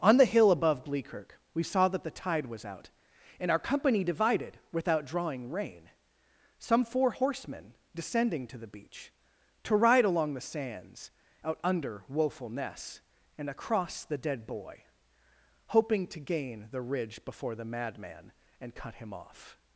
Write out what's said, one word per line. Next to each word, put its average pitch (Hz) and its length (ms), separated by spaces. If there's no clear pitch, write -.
On 220 140
the 262 80
hill 220 240
above 151 340
Bleakirk 135 560
we 165 80
saw 185 280
that 175 140
the 156 140
tide 160 300
was 117 180
out, 95 240
and 175 120
our 160 80
company 247 440
divided 165 540
without 160 340
drawing 135 460
rein, 95 400
some 240 260
four 254 280
horsemen 123 640
descending 170 540
to 131 100
the 110 140
beach, - 420
to 220 120
ride 233 280
along 165 300
the 131 80
sands 98 680
out 156 200
under 139 460
Woeful 139 400
Ness, 131 520
and 147 100
across 175 560
the 151 140
Dead 123 300
Boy, 107 380
hoping 220 400
to - 140
gain 131 500
the 131 100
ridge 120 440
before 123 320
the 113 80
madman 104 680
and 120 160
cut - 220
him 107 180
off. - 440